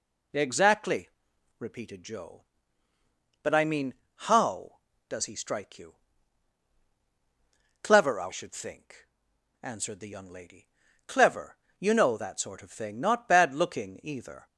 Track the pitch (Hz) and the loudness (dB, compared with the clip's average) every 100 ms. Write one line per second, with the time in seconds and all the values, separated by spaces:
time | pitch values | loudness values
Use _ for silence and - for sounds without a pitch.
0 | _ _ _ 143 147 117 202 208 190 120 | _ _ _ -4 -2 4 4 4 0 -4
1 | - _ _ _ _ _ 113 - 110 98 | -6 _ _ _ _ _ -12 -10 -12 -14
2 | 85 107 82 - _ _ _ _ _ _ | -12 -12 -12 -18 _ _ _ _ _ _
3 | _ _ _ _ 151 156 156 151 135 - | _ _ _ _ 2 2 2 -2 -4 -8
4 | _ _ - 220 156 90 - _ _ _ | _ _ 4 4 4 -2 -12 _ _ _
5 | _ 120 - 104 - 113 95 - 82 _ | _ -8 -8 -8 -6 -6 -6 -18 -20 _
6 | _ _ _ _ _ _ _ _ _ _ | _ _ _ _ _ _ _ _ _ _
7 | _ _ _ _ _ _ _ _ - 208 | _ _ _ _ _ _ _ _ 6 6
8 | 147 101 92 - 101 - 107 82 _ - | 6 -4 -6 -10 -14 -12 -12 -14 _ -20
9 | _ _ _ _ _ _ 127 110 - 101 | _ _ _ _ _ _ -14 -8 -8 -10
10 | 107 98 98 90 87 92 _ _ _ _ | -12 -14 -14 -16 -18 -20 _ _ _ _
11 | - - 208 123 73 - _ _ 190 226 | -6 6 6 6 -12 -18 _ _ 2 4
12 | 156 107 98 87 - 95 95 - 107 107 | 4 2 -6 -8 -10 -10 -18 -10 -10 -4
13 | 180 233 - 175 165 139 170 135 95 95 | -2 -2 4 6 6 2 -2 -2 -10 -12
14 | 156 139 80 67 - | -10 -10 -10 -18 -20